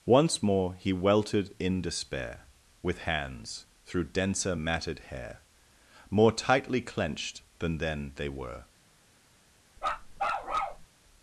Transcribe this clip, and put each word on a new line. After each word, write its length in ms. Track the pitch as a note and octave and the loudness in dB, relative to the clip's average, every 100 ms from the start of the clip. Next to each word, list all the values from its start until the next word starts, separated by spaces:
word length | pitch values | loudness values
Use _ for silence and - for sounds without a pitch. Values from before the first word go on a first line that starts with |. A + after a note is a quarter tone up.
Once 360 | - B2+ D#3+ - | 8 6 6 2
more 320 | G#2 G2 F2+ | 2 4 2
he 180 | F#2 F#2+ | -2 -2
weltered 600 | F#2 G2 G#2+ G#2+ G#2+ G2 - | 2 6 4 4 -2 -2 -4
in 200 | F2+ F#2 | -2 0
despair, 680 | F2 - - C#2 A#1+ G1+ - - _ - | -2 -6 -6 -8 -8 -12 -20 -20 _ -6
With 200 | F2 F2 | -4 -2
hands, 680 | - D#2 C#2 A#1+ A1 - - _ | -2 -2 -4 -10 -12 -14 -16 _
through 200 | - F2+ | -4 -4
denser 500 | D#2+ - F#2+ F#2+ G2+ | 0 0 0 0 -2
matted 460 | E2+ D#2 E2 - C#2+ - | -2 -2 -2 -4 -8 -10
hair, 320 | B1+ - - _ _ _ _ _ - - | -12 -12 -14 _ _ _ _ _ -20 -2
More 220 | G2 A2 | 6 6
tightly 480 | G#2+ - C3 C3 B2+ | 6 2 2 2 -4
clenched 640 | - - E2+ C#2 - - - _ | -2 -4 -2 -4 -8 -12 -20 _
than 220 | E2+ D#2+ | -4 -2
then 340 | D#2+ D2+ C#2+ C#2 | -2 -4 -8 -6
they 140 | D2 | -8
were. 340 | C2+ B1 A#1+ - _ _ _ _ _ _ _ _ _ _ - - - - - - C6+ - C6+ F#5 - - _ _ - | -6 -10 -12 -16 _ _ _ _ _ _ _ _ _ _ -8 -6 -6 -12 -6 -4 -4 -4 -4 -4 -8 -20 _ _ -20